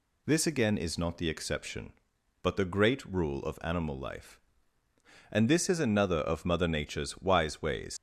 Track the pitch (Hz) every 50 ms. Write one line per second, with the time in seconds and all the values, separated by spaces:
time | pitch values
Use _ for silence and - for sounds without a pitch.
0 | _ _ _ _ _ - 147 160 - 170 151 123 110 107 104 - 85 82 - -
1 | 85 85 80 - 90 80 78 - - - 80 69 - - - 60 52 - _ _
2 | _ _ _ _ _ _ _ _ - - - - 98 90 87 98 104 113 135 135
3 | - - 95 92 82 73 69 69 - 78 76 - - 82 85 87 82 76 69 67
4 | 65 53 50 - - - - _ _ _ _ _ _ _ _ _ _ _ _ _
5 | _ _ - - - _ - 107 113 117 156 175 - - 180 165 151 117 104 104
6 | 101 92 87 78 - - 82 - - 87 87 85 90 82 80 76 73 - - 80
7 | 71 69 - - - 92 92 87 80 78 - - - 78 65 50 50 50 - -